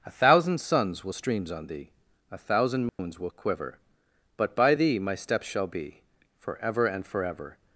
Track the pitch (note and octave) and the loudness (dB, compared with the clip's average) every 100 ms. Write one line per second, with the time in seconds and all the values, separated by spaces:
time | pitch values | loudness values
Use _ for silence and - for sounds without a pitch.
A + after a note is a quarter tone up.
0 | - - B2+ E3+ E3+ E3+ - D3+ G2+ E2+ | -18 4 8 8 6 -2 0 0 2 -4
1 | F#2+ - - A2 E2+ E2 D2+ D2 C2+ _ | -8 -6 -2 -2 -2 -8 -8 -10 -12 _
2 | _ _ _ G2 - G#2+ B2+ C3 A#2+ - | _ _ _ -16 -2 0 2 0 -2 -4
3 | F2+ E2 F2+ - G#2+ E2+ C2 - _ _ | -8 -6 -10 -4 -2 -2 -6 -12 _ _
4 | _ _ _ - G#2 - C3 D3 D#3+ A2+ | _ _ _ -4 -2 4 4 4 2 0
5 | G2 F#2+ - A2+ - G#2 F#2 F2 D2 - | -2 -6 -2 -4 -2 -4 -4 -6 -10 -14
6 | _ _ _ _ - - A2+ A2 A2+ F#2+ | _ _ _ _ -12 -6 -4 0 0 -2
7 | F#2+ G2+ F2+ D#2+ D2 - _ | -6 -4 -4 -6 -12 -16 _